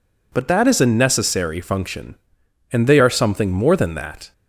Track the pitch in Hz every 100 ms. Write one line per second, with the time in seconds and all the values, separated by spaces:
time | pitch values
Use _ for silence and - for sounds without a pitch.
0 | _ _ _ - 127 180 240 - 127 113
1 | 131 - 107 98 85 82 - 95 92 -
2 | 60 - _ _ _ _ _ 120 120 147
3 | 123 - 113 101 101 92 131 185 90 78
4 | 76 - - _